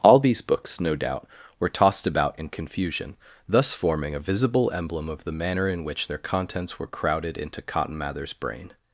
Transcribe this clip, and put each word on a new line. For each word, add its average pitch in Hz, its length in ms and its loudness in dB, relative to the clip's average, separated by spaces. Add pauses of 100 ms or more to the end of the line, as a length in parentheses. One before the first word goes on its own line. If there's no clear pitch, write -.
All 113 140 12
these 131 240 4
books, - 380 -2
no 82 160 2
doubt, 65 320 -4 (320)
were 90 100 0
tossed - 380 4
about 76 320 0
in 78 100 -8
confusion, - 640 -6 (320)
thus - 280 4
forming 76 400 0
a 71 40 -4
visible 117 540 0
emblem 82 340 -4
of 78 180 -8
the 80 60 -4
manner 90 380 -2
in 87 140 -4
which 76 240 -6
their 76 100 -6
contents 92 640 -4
were - 80 -6
crowded 80 500 -2
into 76 240 -8
Cotton 78 380 -4
Mather's 71 360 -6
brain. - 380 -10 (220)